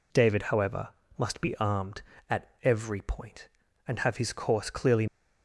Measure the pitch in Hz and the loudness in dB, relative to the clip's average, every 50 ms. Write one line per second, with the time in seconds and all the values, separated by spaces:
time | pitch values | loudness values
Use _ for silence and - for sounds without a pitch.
0 | _ _ _ 139 117 110 104 104 - - - 107 98 98 - 95 104 - _ _ | _ _ _ 6 6 6 4 2 0 0 0 0 0 0 -2 -6 -8 -10 _ _
1 | _ _ - - 123 107 - - - 127 - - 110 104 104 98 95 95 104 - | _ _ -6 -6 -4 -4 -4 -4 -4 -4 -2 0 0 0 0 0 -2 -6 -10 -14
2 | - - - - _ _ 117 95 - _ _ _ - 131 117 107 113 113 104 98 | -16 -18 -20 -20 _ _ -4 -4 -4 _ _ _ 2 2 2 2 0 -6 -6 -6
3 | - - - - 117 107 _ - - _ _ _ _ _ _ _ _ - 123 - | -4 -4 -6 -6 -6 -16 _ -20 -20 _ _ _ _ _ _ _ _ -6 -6 -2
4 | - 123 - - 120 - - - - - 117 104 - - - - - 135 120 110 | -2 -2 0 0 -4 -4 -4 -6 0 0 0 0 0 -6 -10 0 2 4 4 4
5 | 110 107 _ _ _ _ _ _ | 2 -2 _ _ _ _ _ _